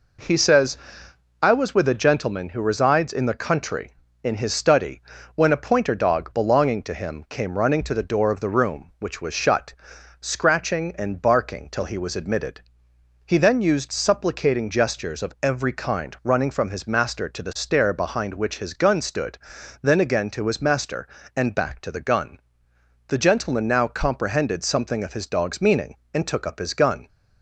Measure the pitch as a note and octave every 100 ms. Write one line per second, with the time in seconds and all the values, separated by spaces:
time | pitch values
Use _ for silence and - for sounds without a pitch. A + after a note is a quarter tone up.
0 | _ - - E3 - D3 C3+ - - -
1 | - _ _ _ E3+ B3 C4 G3+ C3+ A#2
2 | D3 D3 A#2+ G2 F2+ B2 A2 G#2+ C3 D3+
3 | E3 - B2 A2 - E3 - C2+ G#1 _
4 | _ _ A#2+ G#2+ A2+ - - C#3+ E2 B1+
5 | - - - - D#3 C#3+ - B3 G#3+ A2
6 | G2 E2 - A#2 G#2+ B2+ C#3+ A2 F#2+ E2+
7 | F2+ D#2 - - G2+ F#2 A#2+ D3+ - A2+
8 | F#2 G#2+ G#2+ G2+ G#2 A2+ A2+ D2 C#2+ _
9 | G2+ - E2 - - G2+ - - - -
10 | - _ - - D#3+ E3 - E3+ E3 -
11 | G2+ F#2 A#2 A#2+ - - D2+ - F2+ G#2
12 | F2 F#2+ E2+ G#2+ C2 - _ _ _ _
13 | _ _ - E3+ G#3+ B3+ F#3 C#3+ C3 -
14 | - G3+ F3+ - D3 A#2+ A2 G#2+ A2+ -
15 | F2+ D2+ G2 - C3+ B2+ B2+ B2+ - G2
16 | C#2+ - A#2+ B2+ C3+ - G#2 F#2+ A2 A2+
17 | A#2+ - F2 - F#2 - - D3+ G#2+ F#2+
18 | F2 A#2+ G#2 F#2 G#2+ - F#2 - F#3 G3
19 | - G2+ B1 - - - - - C3+ E3
20 | D#3 A#2+ G#2 B2 G#2+ G#2+ C#3+ C#3+ - B1
21 | - - - - B2 G#2 D#2 - - E2+
22 | E2+ A#2 C2 - _ _ _ _ _ _
23 | _ C3+ E3 A3+ - A#2+ A2 B2 A#2+ -
24 | C#3+ C3 G2+ C#3+ C#3 F2+ - C3+ A#2+ A#2
25 | F#2+ A2 F#2+ F#2+ F2 - G3+ D#3 C2 -
26 | _ D#3 D#3+ D#3 - - F2 - C#3+ F2
27 | - _ _ _